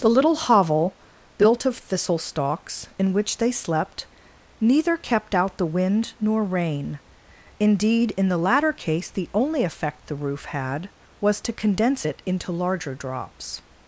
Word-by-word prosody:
The 225 - +6
little 275 +8 +5
hovel, 190 - +4 0.4
built 225 +4 +5
of 260 -3 0
thistle 180 -2 -1
stalks, 150 0 -4
in 195 -1 +1
which 205 +1 0
they 235 +1 +2
slept, 165 -10 -2 0.5
neither 305 +9 +4
kept 215 - -1
out 185 +1 +1
the 180 - +2
wind 185 +7 0
nor 215 0 +1
rain; 165 -7 -2 0.6
indeed 215 +3 +4
in 195 0 +3
the 180 -2 +1
latter 280 - +3
case 165 - -3
the 185 -4 -5
only 265 +6 +1
effect 160 -3 -5
the 150 - -5
roof 140 0 -5
had, 140 +6 -5 0.3
was 210 0 +2
to 230 - -3
condense 220 - +1
it 155 -3 -4
into 185 -1 -3
larger 175 -5 -2
drops. 130 -1 -8
195 Hz, 155 wpm, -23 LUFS, 165-230 Hz, 0.6 s, The